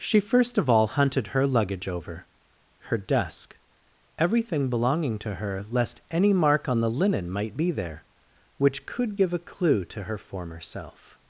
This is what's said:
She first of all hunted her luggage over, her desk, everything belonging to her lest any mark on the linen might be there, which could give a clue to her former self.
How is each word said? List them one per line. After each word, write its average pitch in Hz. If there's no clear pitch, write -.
She -
first 240
of 160
all 110
hunted 139
her 135
luggage 104
over, 87
her 117
desk, 101
everything 175
belonging 123
to 101
her 98
lest 120
any 196
mark 151
on 117
the 113
linen 123
might 101
be 170
there, 85
which 139
could 220
give 185
a 175
clue 107
to -
her 101
former 85
self. -